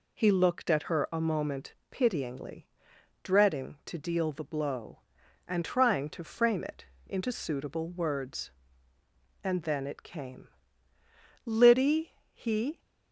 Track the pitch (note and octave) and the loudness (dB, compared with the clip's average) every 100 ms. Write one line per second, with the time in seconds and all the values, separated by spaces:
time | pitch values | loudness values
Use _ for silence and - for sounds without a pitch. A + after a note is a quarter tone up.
0 | _ _ G#3+ F#3+ F3+ F3 - D#3 - D#3+ | _ _ 2 6 2 2 0 0 2 -2
1 | - D#3+ D#3+ D#3 D3 C#3 - _ _ - | 0 -2 0 0 -2 -6 -10 _ _ 0
2 | A#3+ F3+ B2 B2+ - - - _ _ - | 0 0 -6 -8 -12 -12 -20 _ _ -20
3 | _ _ - G3 G#3 D3+ C3 D3 - D#3+ | _ _ 2 4 6 2 -6 -12 -10 -8
4 | E3+ E3+ D#3+ C#3+ D#3 D3+ D3 B2+ G#2+ - | -2 -2 -2 -4 -6 -4 -2 -4 -8 -18
5 | _ _ _ _ - F3 E3 B3+ B3+ D#3 | _ _ _ _ -6 -4 -2 2 2 2
6 | D3+ - E3 - A#3 G3 - - - - | -2 -8 -14 0 0 0 -4 -10 -20 -20
7 | - F#3+ B3 - - C#3+ C#3+ D#3+ E3 F3 | -6 -4 -4 -6 -4 -4 -4 -6 -6 -4
8 | E3 C#3 C3+ - - _ _ _ _ _ | -2 -2 -6 -10 -14 _ _ _ _ _
9 | _ _ _ _ F#3+ F3+ D#3+ C#3+ C3+ - | _ _ _ _ -4 -2 0 -2 -4 -8
10 | - E3+ C3 C3 - _ _ _ _ _ | -12 -10 -10 -12 -20 _ _ _ _ _
11 | _ _ - _ - A3 A#3+ A#3+ C#4 D#4 | _ _ -20 _ -6 8 8 8 4 0
12 | D#4+ _ _ _ A#3 G#3+ B3+ E4 _ _ | -2 _ _ _ -2 -2 -2 -8 _ _
13 | _ | _